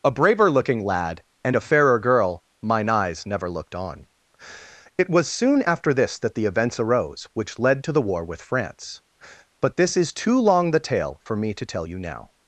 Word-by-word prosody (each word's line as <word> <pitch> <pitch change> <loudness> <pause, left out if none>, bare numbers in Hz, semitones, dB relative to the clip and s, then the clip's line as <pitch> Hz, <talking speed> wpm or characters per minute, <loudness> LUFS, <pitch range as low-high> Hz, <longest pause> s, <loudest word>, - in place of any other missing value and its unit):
A - - +5
braver 210 - +5
looking 130 - +1
lad 85 -4 -3 0.2
and 125 -1 0
a - - +2
fairer 145 -6 +5
girl 105 -7 +2 0.2
mine 110 0 0
eyes 90 -7 0
never 100 -3 -5
looked 80 0 -10
on. 90 -2 -10 0.9
It 185 -1 +1
was 170 -3 +4
soon 270 +3 +2
after 170 - +1
this 135 - 0
that - - -3
the 110 - -3
events 110 +5 -1
arose 120 +2 -1
which 110 +1 -7
led 135 +3 +2
to 160 - -4
the 155 -1 +3
war 95 -8 -4
with 85 0 -11
France, - - -6 0.6
but - - 0
this 175 +1 +3
is 175 -6 +2
too 240 +4 +1
long 180 -7 +4
the 160 - +4
tale - - -4
for 110 - -5
me 105 0 -3
to 105 - -10
tell 85 - -6
you 85 +3 -10
now. 85 -8 -11
120 Hz, 200 wpm, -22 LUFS, -, 0.9 s, A